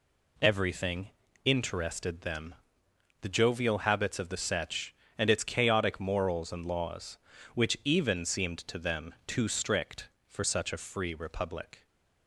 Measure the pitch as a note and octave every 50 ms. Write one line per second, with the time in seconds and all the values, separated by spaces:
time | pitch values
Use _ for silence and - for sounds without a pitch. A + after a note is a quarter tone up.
0 | _ _ _ _ _ _ _ - - G#2+ G2+ G2 F#2+ F2+ E2+ - F#2+ F2+ F2 F2
1 | G2 G#2+ _ _ _ _ _ _ _ C3+ C3+ B2+ A#2+ - - F2+ E2 E2 - -
2 | - F2+ E2+ F2 - - D#2+ D#2 D#2 E2 D#2+ - _ _ _ _ _ _ _ _
3 | _ _ _ _ - G#2 - - A2+ B2 A#2+ A#2 B2 A#2 G#2+ G2 - G#2+ G#2 G2+
4 | G#2 F#2+ - - F#2+ F2 F#2 - - - G2 E2+ D#2+ - - - - - _ _
5 | _ _ _ - A2 G#2+ G#2+ - - - - B2 A#2+ A#2 A2+ A2 G#2+ G#2+ - -
6 | G2 F#2+ G2 G2+ F#2+ F#2+ F2 E2+ E2 - F2+ F2 E2+ F2 F2 F2 E2+ E2 E2 E2+
7 | - - - _ _ - - - - - - A#2+ A#2 A2 - - - C#3+ D3+ F#3+
8 | D#3+ A2+ F#2+ F2 E2+ - - G2 F#2+ F2 E2+ - - - - F2 E2 F2 E2 D#2
9 | D#2 E2 - _ _ - - - A2+ G2+ - - - - G#2+ F2+ - _ - -
10 | - - _ _ _ _ - - G2 - - F#2 E2+ - - - - - - G2+
11 | F#2 F2 E2 D2+ E2 D#2 - - F2+ E2 E2+ E2 - _ - - _ _ _ _
12 | _ _ _ _ _